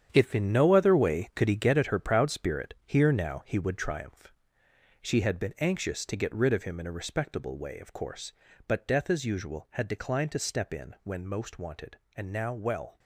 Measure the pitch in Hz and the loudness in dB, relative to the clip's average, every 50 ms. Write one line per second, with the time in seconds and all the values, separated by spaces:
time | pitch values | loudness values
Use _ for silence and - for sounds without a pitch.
0 | _ _ - 135 120 - - 107 101 98 107 123 143 170 190 190 180 196 190 151 | _ _ 4 4 6 6 0 -2 0 2 4 4 6 8 8 8 8 6 6 6
1 | 113 85 78 82 90 - _ - 120 110 104 104 - 117 139 151 135 - 107 92 | 6 4 2 0 -4 -6 _ 0 2 2 2 4 4 4 4 4 2 0 -2 -4
2 | _ - 113 110 135 147 - - - 92 76 69 - - - _ _ - - 139 | _ 2 4 4 4 2 -2 -4 -2 -2 -2 -2 -6 -8 -14 _ _ 0 4 4
3 | 147 151 143 104 85 76 67 67 - - - 104 82 95 92 - - - 76 78 | 6 6 4 2 0 -2 -6 -8 -8 -4 -4 -2 0 -2 -4 -2 -6 -6 -6 -8
4 | 69 - - _ - - _ _ _ _ _ _ _ _ _ _ _ _ _ _ | -10 -14 -18 _ -20 -20 _ _ _ _ _ _ _ _ _ _ _ _ _ _
5 | - - - 117 95 110 90 87 104 - - - 151 175 185 - - - - - | -4 0 0 2 2 2 -2 -2 -6 -8 -4 -2 -2 -2 -2 -2 -4 -6 -6 -6
6 | - - - 101 98 82 - 107 123 135 117 98 - 95 85 85 85 85 85 85 | -6 -6 -4 -4 -4 -4 0 0 2 2 2 0 -2 -6 -8 -6 -8 -8 -8 -8
7 | - - _ 160 147 - - - 65 64 67 69 71 71 - - 85 - _ - | -10 -6 _ -6 -6 -4 -8 -8 -8 -6 -8 -8 -8 -10 -10 -12 -14 -16 _ -10
8 | - 67 - - - - _ _ _ - - _ - - 113 104 _ - 127 143 | -10 -10 -8 -12 -14 -16 _ _ _ -20 -20 _ -2 -2 -2 -2 _ 0 0 0
9 | - - 180 151 131 117 104 92 - 76 76 78 - _ - - 117 101 - - | 2 0 -2 0 0 -2 -2 -2 -4 -6 -8 -10 -10 _ -6 -6 -4 -4 -6 -6
10 | - - 127 135 151 151 - 139 - - - 127 98 _ - 73 64 64 - _ | -4 -4 -2 -2 -2 -2 -4 -4 -6 -4 -4 -4 -4 _ -6 -8 -8 -12 -16 _
11 | _ 98 95 90 90 98 98 104 113 - - - 90 82 76 - - - - _ | _ -8 -8 -6 -6 -6 -6 -6 -6 -8 -10 -10 -10 -10 -10 -12 -14 -16 -16 _
12 | _ _ _ - 101 92 98 110 110 117 123 113 101 117 113 85 64 - _ _ | _ _ _ -10 -8 -6 -6 -4 -4 -4 -6 -4 -4 -4 -4 -4 -6 -12 _ _
13 | _ | _